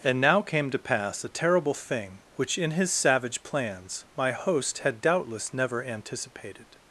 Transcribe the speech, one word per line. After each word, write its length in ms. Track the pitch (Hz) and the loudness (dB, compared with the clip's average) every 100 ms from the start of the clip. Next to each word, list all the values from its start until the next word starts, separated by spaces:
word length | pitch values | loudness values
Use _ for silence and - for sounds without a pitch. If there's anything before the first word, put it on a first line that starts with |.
And 160 | 139 127 | 2 4
now 220 | 135 190 | 6 4
came 300 | 202 156 143 | 2 0 0
to 80 | 131 | -2
pass 440 | - 117 101 - | 0 0 0 -4
a 60 | 120 | -8
terrible 460 | - 165 180 143 | -2 2 4 2
thing 460 | 139 - 127 98 95 - | -4 -4 -6 -6 -14 -14
which, 220 | - 131 - | -4 -2 0
in 140 | 160 | 0
his 200 | 160 185 | 0 0
savage 520 | - 151 131 123 - | 4 6 4 2 -8
plans, 600 | - 143 117 92 92 - - - | -4 -4 -2 -6 -12 -12 -10 -2
my 140 | 131 | -2
host 480 | 120 - 160 127 - | 0 0 0 0 -2
had 200 | 139 110 | -2 2
doubtless 540 | 160 180 113 110 - | 2 2 0 -8 -6
never 300 | 131 131 120 | -2 -2 -2
anticipated. 920 | 131 110 - 123 131 - 104 95 113 - _ | -4 -8 -8 -10 -10 -12 -16 -16 -20 -20 _